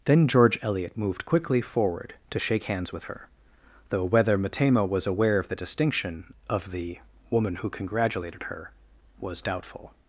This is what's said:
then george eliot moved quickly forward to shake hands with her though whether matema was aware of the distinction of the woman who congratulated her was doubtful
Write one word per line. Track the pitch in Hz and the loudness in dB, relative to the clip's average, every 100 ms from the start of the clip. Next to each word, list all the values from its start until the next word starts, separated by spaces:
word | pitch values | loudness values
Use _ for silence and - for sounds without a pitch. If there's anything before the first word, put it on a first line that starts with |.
then | - 156 147 | 6 6 6
george | 131 117 - | 6 6 4
eliot | 113 95 87 - | -2 -4 -4 -4
moved | 104 90 | -4 -4
quickly | - 165 165 127 | 0 -2 2 -2
forward | - 123 101 85 - - _ | 0 0 0 -2 -12 -18 _
to | - | -6
shake | - 110 | -2 -2
hands | - 95 90 | -2 -6 -6
with | 82 - | -8 -12
her | - - _ _ _ _ - _ | -14 -16 _ _ _ _ -20 _
though | 98 92 | -2 4
whether | 113 107 101 | 4 4 2
matema | 98 - 139 120 98 | 0 0 4 4 4
was | 95 101 | 0 0
aware | 95 110 101 | 2 2 2
of | 90 | 0
the | - | -6
distinction | 90 - 156 - 92 82 - - - | -4 0 0 0 -6 -10 -14 -20 -6
of | 107 95 | -6 -4
the | 90 87 - - _ - | -8 -8 -10 -18 _ -2
woman | 117 107 87 | 0 0 -2
who | 104 | -6
congratulated | - 98 110 113 98 87 - | -6 -6 0 0 -2 -8 -10
her | - 82 82 - _ - _ - | -12 -10 -14 -20 _ -20 _ -12
was | 98 85 | -8 -4
doubtful | - 92 - - - _ | -4 -6 -8 -18 -18 _